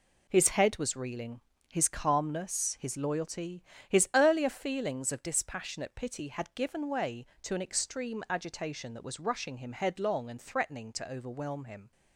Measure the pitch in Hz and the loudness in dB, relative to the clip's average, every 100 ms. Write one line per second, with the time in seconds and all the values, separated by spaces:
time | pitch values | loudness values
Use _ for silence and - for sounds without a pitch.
0 | _ _ _ 190 - - 208 - 143 131 | _ _ _ 6 6 6 4 4 -2 -2
1 | 127 120 117 120 _ _ _ 165 156 - | -4 -6 -8 -10 _ _ _ 0 0 2
2 | 156 147 151 156 190 - - - 135 143 | 6 6 4 -2 -4 -2 -4 -4 -6 -2
3 | 143 151 160 - 170 180 _ - - 190 | -2 0 -2 -6 -8 -10 _ -20 4 4
4 | - 262 302 320 277 - 277 269 196 131 | 8 8 8 8 2 0 -4 0 -2 -2
5 | 135 131 170 - - 185 - - 139 - | -2 -4 -2 -2 -2 -8 -8 -6 -8 -6
6 | 247 - 143 - 170 - 269 320 285 269 | -8 -6 -8 -6 -6 -4 -4 -2 -2 -2
7 | 160 120 - _ - 277 277 - - 262 | -2 -4 -14 _ -4 -4 -2 -2 -2 -4
8 | 247 220 - 180 175 - 156 143 120 117 | -6 -6 -2 -2 -2 -6 -6 -6 -8 -8
9 | - - 175 240 - 123 123 120 190 185 | -10 -4 -4 -2 -6 -8 -10 -2 -2 0
10 | 208 170 120 120 - 262 - 131 110 - | 0 0 -4 -12 -4 -2 -2 -6 -10 -10
11 | - 131 123 127 147 143 127 104 101 _ | -8 -8 -8 -6 -6 -6 -8 -14 -16 _
12 | _ | _